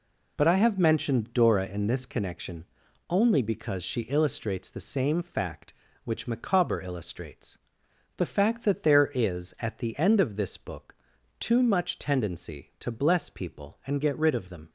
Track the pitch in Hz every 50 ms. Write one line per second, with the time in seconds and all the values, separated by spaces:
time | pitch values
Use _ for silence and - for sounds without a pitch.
0 | _ _ _ _ _ _ _ - 147 160 180 190 208 233 202 190 175 160 156 151
1 | - - 135 123 107 - _ 120 117 117 107 95 95 - - 104 104 104 120 123
2 | - - - 117 101 92 87 - - - 85 82 82 _ _ _ _ _ _ _
3 | _ _ 170 190 233 240 202 143 113 107 107 - - - 98 92 - - - 123
4 | 110 - 139 151 160 143 - - - 110 95 90 - - - - - - - 135
5 | 127 143 156 175 170 - - - 95 85 80 - - - _ _ _ _ _ _
6 | _ 120 113 - - 123 113 113 - - - 190 175 123 101 85 90 92 90 87
7 | 80 - - - 85 73 - _ - - - _ _ _ _ _ _ _ _ _
8 | _ _ _ - 175 - - - 202 220 233 - - 214 185 - - 156 147 147
9 | 147 143 - 127 117 98 90 90 87 - - - - 110 - _ - 113 - -
10 | 156 196 226 208 170 113 104 101 101 - - - _ 85 78 76 _ - _ _
11 | _ _ _ _ _ _ _ _ - - 233 247 254 233 208 180 175 - - _
12 | - - 143 131 110 95 90 - - - 78 71 - _ _ _ - 120 113 110
13 | 139 156 180 170 - - _ - 92 80 _ - 73 73 - _ _ 139 143 139
14 | 139 147 135 - 156 160 131 117 92 90 92 80 78 -